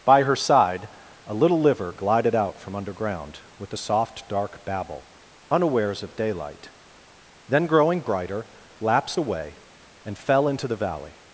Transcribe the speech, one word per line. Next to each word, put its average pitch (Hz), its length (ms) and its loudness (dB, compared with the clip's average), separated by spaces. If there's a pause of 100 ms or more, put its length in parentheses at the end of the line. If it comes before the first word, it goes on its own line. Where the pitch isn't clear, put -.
By 135 180 8
her 135 120 2
side 104 540 2 (360)
a 107 80 -10
little 160 260 2
liver 131 320 2
glided 110 440 2
out 101 240 0
from 98 160 -12
underground 95 640 -8 (200)
with 101 140 -12
a 107 40 -8
soft, - 540 -4
dark 101 360 -4
babble, 90 400 -6 (460)
unawares 123 520 0
of - 120 -14
daylight; 90 540 -6 (800)
then 156 180 2
growing 160 340 4
brighter, 98 460 -4 (340)
lapsed 117 420 0
away, 85 400 -4 (480)
and 101 120 -8
fell 139 300 2
into 139 200 -2
the 117 80 -2
valley. 78 420 -6 (160)